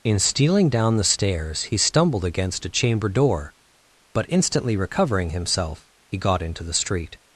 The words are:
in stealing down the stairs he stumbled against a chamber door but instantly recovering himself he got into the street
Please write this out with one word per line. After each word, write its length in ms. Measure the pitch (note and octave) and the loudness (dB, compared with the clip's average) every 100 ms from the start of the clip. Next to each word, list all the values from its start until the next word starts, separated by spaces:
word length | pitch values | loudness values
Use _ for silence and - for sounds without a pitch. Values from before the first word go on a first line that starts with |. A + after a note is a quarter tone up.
in 140 | A#2 G#2 | 2 2
stealing 520 | - - C#3+ G3 E3+ | 0 2 4 4 4
down 280 | A#2 A2+ A2+ | 4 2 2
the 60 | |
stairs 600 | G2 - G2+ E2+ D#2 D#2 | 2 0 0 -2 -4 -8
he 120 | - G#2 | -4 -2
stumbled 480 | - D3+ F3 A2 | 2 2 2 0
against 400 | F2+ E2+ F#2 - | -2 -2 -2 -4
a 40 | F2+ | -6
chamber 380 | - B2 A2+ G#2 | -2 0 0 0
door 460 | G#2 C#3 E2+ D2+ _ _ _ _ _ _ | 2 2 0 -6 _ _ _ _ _ _
but 120 | A2+ - | -4 0
instantly 460 | F3+ - D3 B2 | 0 2 -2 0
recovering 540 | G#2 F#2 - F3 G2 F2 | -2 -2 0 0 0 0
himself 580 | F2 F2 - E2 D#2 _ _ _ | -4 -2 -2 -2 -8 _ _ _
he 100 | F#2+ | -4
got 240 | G2 F2+ | 0 0
into 220 | E2 E2 | -2 -8
the 100 | E2 | -6
street 460 | - - F#2 D#2 - _ | -4 -2 -4 -4 -14 _